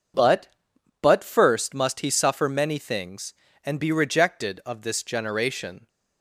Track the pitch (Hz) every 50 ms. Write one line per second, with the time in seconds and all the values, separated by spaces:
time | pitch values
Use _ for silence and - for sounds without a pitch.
0 | _ _ _ 135 123 127 175 - - _ _ _ _ _ _ _ _ _ _ _
1 | - 143 180 196 - - - 233 202 139 117 110 - - - 139 131 131 - -
2 | - 143 - - - 139 - - 156 135 139 139 147 156 151 143 - - 117 101
3 | 90 87 95 101 - - _ _ _ _ _ _ _ 143 147 147 151 160 160 156
4 | 151 127 - 156 170 185 _ _ 120 101 92 - _ 123 120 110 107 113 110 -
5 | - - - 117 110 107 107 110 117 131 - - - 90 90 95 110 _ _ _
6 | _ _ _ _